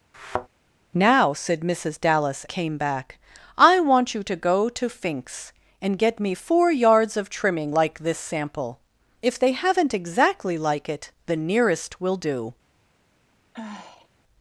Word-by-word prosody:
"Now," 225 - +5
said 165 +2 -3
Missus 170 -3 -4
Dallas, 155 -4 0
came 160 -5 -5
back, 140 -3 -5 0.4
"I 360 +4 +9
want 255 -6 +3
you 215 - -5
to 195 -1 -5
go 185 +6 +1
to 245 0 -4
Fink's 160 - -8 0.3
and 195 0 -2
get 225 +1 +1
me 195 -3 -2
four 345 - +2
yards 225 -6 +4
of 205 -1 -3
trimming 170 -8 -2
like 160 0 0
this 165 0 -3
sample; 145 -6 -7 0.4
if 245 0 0
they 255 0 +3
haven't 360 - +1
exactly 190 - 0
like 150 0 -3
it, 150 - -9
the 170 -1 -2
nearest 180 0 -1
will 185 +1 -1
do. 130 -9 -5
180 Hz, 135 wpm, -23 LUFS, 155-235 Hz, 0.4 s, I